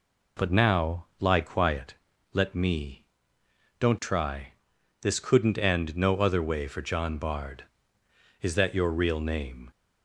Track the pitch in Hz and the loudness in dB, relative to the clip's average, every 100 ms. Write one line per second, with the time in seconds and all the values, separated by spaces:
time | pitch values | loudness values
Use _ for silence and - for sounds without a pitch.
0 | _ _ _ - 90 95 113 90 80 87 | _ _ _ -4 2 4 4 2 0 -4
1 | - _ 95 90 80 - 85 71 - - | -10 _ 2 2 2 0 0 0 -8 -20
2 | _ _ _ 98 95 90 90 82 69 67 | _ _ _ -2 -2 0 -2 -2 -6 -14
3 | _ _ _ _ _ _ _ _ 120 110 | _ _ _ _ _ _ _ _ 0 0
4 | - 92 76 69 69 _ _ _ _ _ | 0 -2 -2 -6 -12 _ _ _ _ _
5 | 104 - - 131 110 101 98 87 78 78 | -4 -2 2 4 4 2 2 2 -2 0
6 | 95 95 101 90 80 78 73 - 73 85 | 2 4 2 2 0 -4 -4 -8 -6 -4
7 | 82 78 80 73 69 - - _ _ _ | -4 -4 -4 -6 -8 -14 -20 _ _ _
8 | _ _ _ _ 95 85 95 95 87 82 | _ _ _ _ -2 0 0 2 0 2
9 | 85 80 78 78 69 65 62 _ _ _ | 0 0 -2 -4 -6 -12 -18 _ _ _